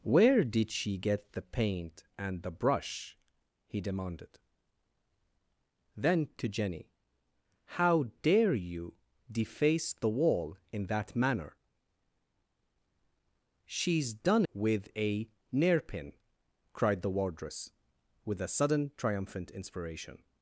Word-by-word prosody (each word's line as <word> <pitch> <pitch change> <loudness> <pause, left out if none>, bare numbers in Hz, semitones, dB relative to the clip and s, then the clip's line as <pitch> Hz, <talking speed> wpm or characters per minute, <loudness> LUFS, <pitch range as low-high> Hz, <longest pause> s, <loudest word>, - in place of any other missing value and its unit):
Where 235 -1 +8
did 110 -4 0
she 105 -3 -1
get 105 +2 -2
the 95 - -6
paint? 90 -4 -3
And 95 -3 -5
the 90 - -5
brush?" 85 - -1 0.5
he 105 - -4
demanded. 95 -3 -6 1.6
Then 160 -1 +2
to 120 - -2
Jenny: 100 -5 -4 0.9
"How 170 -4 +5 0.2
dare 195 +4 +6
you 85 -4 -7 0.3
deface 150 +8 +1
the 115 - 0
wall 130 -4 +2
in 100 -3 -4
that 105 0 -3
manner?"" 125 -1 +1 2.1
She's 165 -9 0
done 195 - +4
with 105 0 0
a 105 +1 -1 0.2
nairpin," 165 +2 +2 0.6
cried 100 -3 +2
the 100 - -1
wardress, 95 -4 -4 0.5
with 105 -3 -4
a - - -3
sudden 145 0 +2
triumphant 95 -3 -3
inspiration. 90 -4 -9
105 Hz, 105 wpm, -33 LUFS, 95-145 Hz, 2.1 s, Where